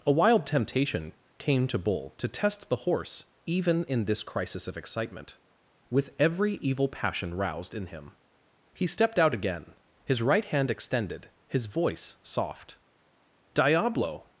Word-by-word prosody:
A 145 Hz, -, +5 dB
wild 215 Hz, +10 st, +6 dB
temptation 135 Hz, -, 0 dB, 0.2 s
came 130 Hz, -3 st, +2 dB
to 130 Hz, -2 st, -1 dB
Bull 90 Hz, -, -2 dB
to -, -, -2 dB
test 205 Hz, 0 st, -1 dB
the -, -, -2 dB
horse 175 Hz, -, -1 dB, 0.2 s
even 170 Hz, -1 st, +2 dB
in 125 Hz, -8 st, -1 dB
this 105 Hz, 0 st, 0 dB
crisis -, -, -4 dB
of -, -, -7 dB
excitement, -, -, -6 dB, 0.5 s
with 135 Hz, +2 st, +1 dB
every 180 Hz, +8 st, +3 dB
evil 135 Hz, -3 st, +1 dB
passion 90 Hz, -9 st, -3 dB
roused 90 Hz, -1 st, -3 dB
in 100 Hz, -4 st, -6 dB
him. 80 Hz, -4 st, -15 dB, 0.6 s
He 185 Hz, -, -1 dB
stepped 225 Hz, +2 st, +3 dB
out 160 Hz, -2 st, +6 dB
again, 90 Hz, -7 st, -4 dB, 0.3 s
his 130 Hz, -3 st, +1 dB
right 150 Hz, -, +4 dB
hand 140 Hz, -, +1 dB
extended, -, -, -3 dB, 0.2 s
his 125 Hz, -5 st, -2 dB
voice 100 Hz, -, -2 dB
soft. -, -, -5 dB, 0.8 s
"Diablo!" 165 Hz, -, +3 dB
140 Hz, 145 wpm, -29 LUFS, 110-175 Hz, 0.8 s, wild